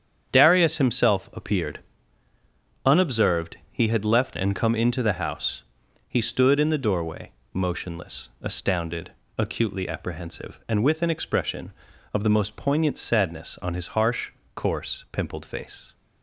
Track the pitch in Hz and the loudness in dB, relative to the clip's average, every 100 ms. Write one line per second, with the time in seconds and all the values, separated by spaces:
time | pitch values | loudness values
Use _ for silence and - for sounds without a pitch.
0 | _ _ _ 131 151 180 165 - 131 - | _ _ _ 6 6 6 2 2 2 4
1 | 117 98 - - - 98 78 - _ _ | 2 2 -2 -12 -2 -2 -2 -8 _ _
2 | _ _ _ _ _ _ _ _ 131 160 | _ _ _ _ _ _ _ _ 4 4
3 | 170 113 98 85 82 - - - 110 113 | 4 4 4 2 -2 -12 -12 0 2 2
4 | 104 113 131 - 101 98 113 113 120 123 | 2 2 0 -2 -2 2 0 2 0 2
5 | 113 87 80 73 - - _ _ _ _ | 0 0 -4 -4 -6 -8 _ _ _ _
6 | _ 127 - - 127 143 151 151 113 90 | _ -2 -2 2 4 4 2 0 0 0
7 | 82 - - _ _ 92 92 85 - 85 | -2 -8 -14 _ _ -2 -2 -2 -6 -8
8 | - - - _ - - - 90 85 82 | -8 -12 -12 _ -6 -2 -2 -2 -2 -6
9 | 82 _ _ - 107 - 113 95 92 80 | -8 _ _ -4 -4 0 -2 -2 -6 -6
10 | 92 82 85 - - - - 107 127 156 | -6 -6 -8 -8 -12 -12 -2 2 2 0
11 | 170 160 - 101 - - 101 - - - | -2 -2 -2 -2 -2 -8 -12 -14 -20 -20
12 | _ 107 104 107 98 - - 147 160 - | _ -2 2 2 0 -4 -2 0 0 -2
13 | - 113 90 80 - - 90 87 82 110 | 0 0 0 -4 -10 -6 -4 -2 -2 0
14 | 113 123 - _ _ - 98 78 - - | 0 -2 -10 _ _ -4 -2 -2 -4 -12
15 | - - 82 78 - 60 - - - _ | -6 -4 -4 -6 -8 -10 -10 -16 -18 _
16 | _ _ | _ _